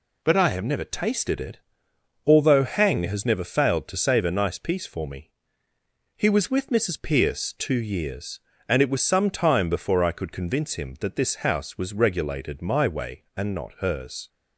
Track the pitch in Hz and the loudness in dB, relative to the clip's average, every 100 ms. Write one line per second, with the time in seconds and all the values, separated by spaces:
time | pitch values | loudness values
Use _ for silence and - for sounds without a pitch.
0 | _ _ - 185 170 92 110 131 - - | _ _ 0 2 2 0 -2 -4 -4 -4
1 | 190 262 - 71 67 - _ _ _ _ | -4 -4 -4 -4 -4 -12 _ _ _ _
2 | _ _ - 156 151 139 131 - 208 104 | _ _ 6 6 8 6 4 2 2 2
3 | 87 101 123 95 87 - 135 82 - - | -2 -2 0 0 0 0 2 2 -2 -4
4 | - 123 87 92 101 - - 185 - 82 | 2 2 2 0 0 -2 -4 -4 -6 -8
5 | 76 69 - _ _ _ _ _ _ _ | -6 -8 -16 _ _ _ _ _ _ _
6 | _ _ 208 208 - 262 - 233 - 160 | _ _ 2 4 2 -2 0 -2 -2 -6
7 | - 147 80 65 - - - 127 110 95 | 0 2 2 0 -10 -8 -2 -2 0 -2
8 | 73 65 - - _ _ - 127 139 131 | -4 -8 -14 -16 _ _ 0 2 4 2
9 | - 190 202 - 165 123 85 82 - 92 | 0 2 0 2 2 4 2 -2 2 2
10 | 87 - 92 - 87 131 156 - 69 69 | 2 0 -6 -4 -2 -2 -4 -6 -8 -6
11 | 101 - 127 - 143 78 - - 92 104 | -4 -2 -2 -2 -2 -2 -6 -6 -6 2
12 | 113 87 73 69 - 71 87 131 127 76 | 2 2 -2 -4 -6 -8 -2 0 0 -2
13 | 62 64 _ - 101 92 55 - 92 71 | -8 -10 _ -6 -4 -4 -8 -4 -4 -2
14 | 64 - - _ _ | -8 -14 -16 _ _